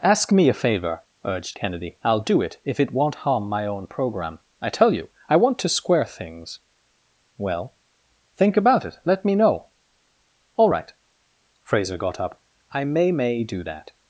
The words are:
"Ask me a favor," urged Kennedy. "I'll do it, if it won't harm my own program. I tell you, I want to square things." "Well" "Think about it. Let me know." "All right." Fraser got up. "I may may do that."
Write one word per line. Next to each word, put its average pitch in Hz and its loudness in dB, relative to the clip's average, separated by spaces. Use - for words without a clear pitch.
"Ask 202 2
me 190 6
a 120 4
favor," 87 -2
urged 92 -6
Kennedy. 87 -8
"I'll 113 2
do 165 2
it, 87 -4
if 135 -4
it 135 0
won't 143 -2
harm 110 0
my 104 -2
own 101 -6
program. 95 -6
I 110 -4
tell 220 4
you, 87 -6
I 156 4
want 247 2
to - -4
square 160 0
things." 82 -14
"Well" 95 -6
"Think 202 2
about 214 2
it. - -12
Let 190 0
me 202 2
know." 190 2
"All 220 4
right." 82 -2
Fraser 92 0
got 90 -4
up. 92 -8
"I 139 -2
may 160 2
may 120 -2
do 95 -6
that." 78 -12